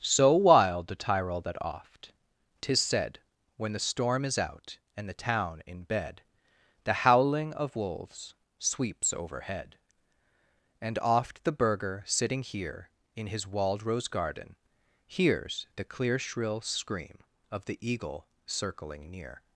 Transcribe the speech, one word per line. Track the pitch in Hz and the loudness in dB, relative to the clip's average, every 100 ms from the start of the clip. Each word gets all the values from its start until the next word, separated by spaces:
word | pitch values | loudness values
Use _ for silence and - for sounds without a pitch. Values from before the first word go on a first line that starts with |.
So | - - 135 | 2 6 6
wild | 165 196 147 95 87 85 | 8 10 10 8 0 -6
the | |
Tyrol | 98 - 98 92 87 | -6 0 0 0 -4
that | 87 87 | -4 -6
oft, | 80 - - - - _ _ _ _ _ | -6 -6 -14 -20 -20 _ _ _ _ _
'tis | - 131 | 0 0
said, | - 113 62 - _ _ _ - | 2 0 -2 -8 _ _ _ -6
When | 110 | -4
the | 104 | -2
storm | - - 120 127 | -2 0 2 2
is | 139 123 | 0 -2
out | 85 - - - _ - | -2 -6 -18 -20 _ -12
and | 104 | -10
the | |
town | - - 113 90 80 - | -6 -2 -2 -2 -6 -12
in | 90 | -14
bed, | 87 110 80 - _ _ _ _ _ _ | -4 -4 -4 -12 _ _ _ _ _ _
The | - 107 | -2 4
howling | 127 123 143 147 156 | 8 8 6 0 -4
of | - 147 | -6 -6
wolves | 113 98 80 95 - - - _ _ | -2 -4 -4 -10 -14 -18 -20 _ _
sweeps | - - 120 - - | -4 -2 -4 -2 -4
overhead. | - 85 65 - 95 - - _ _ _ _ _ _ _ _ _ _ | -2 -6 -8 -6 -8 -8 -20 _ _ _ _ _ _ _ _ _ _
And | 113 110 | -6 -2
oft | 117 117 123 - | 4 4 2 -4
the | - | -4
burgher, | 151 117 101 98 98 - | 2 2 2 -4 -8 -2
sitting | - 117 131 | 0 0 -2
here | 123 104 85 87 - _ _ | -6 -6 -6 -8 -16 _ _
In | - 104 | -10 -6
his | 107 | -6
walled | 98 101 98 104 | -6 -2 0 0
rose | 110 117 - | -2 -2 -2
garden, | 104 80 - - - _ _ _ _ | -4 -4 -6 -14 -20 _ _ _ _
hears | _ - 175 80 - - - | _ 2 4 4 -2 -10 -10
the | - | -12
clear | 98 - 123 131 | -12 -4 -2 0
Shrill | - - 110 110 | -4 -4 -4 -4
scream | - - - 196 123 - _ _ _ | -4 -6 -4 -8 -8 -20 _ _ _
of | 104 | -10
the | - - | -8 -6
eagle | 117 120 78 69 _ _ - | -4 -4 -6 -10 _ _ -8
circling | - 98 - 76 73 78 | -6 -6 -8 -12 -12 -14
near. | 92 69 62 _ | -14 -14 -16 _